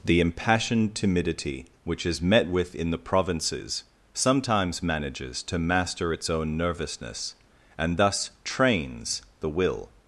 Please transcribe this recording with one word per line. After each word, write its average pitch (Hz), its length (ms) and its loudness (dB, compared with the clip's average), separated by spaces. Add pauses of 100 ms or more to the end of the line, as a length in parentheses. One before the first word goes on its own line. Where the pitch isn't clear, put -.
The 85 160 6
impassioned 110 760 2
timidity 82 760 -2 (120)
which 85 220 -4
is 80 160 -2
met 92 260 4
with 90 280 -2
in 82 160 -2
the 82 60 0
provinces, 82 840 -2 (300)
sometimes 110 720 2
manages 69 600 -4
to - 140 -4
master 87 560 0
its - 180 -4
own 80 280 0
nervousness, 85 760 -4 (420)
and 82 200 0
thus 101 340 2 (120)
trains 71 800 0 (180)
the 80 80 -2
will. 76 420 0 (160)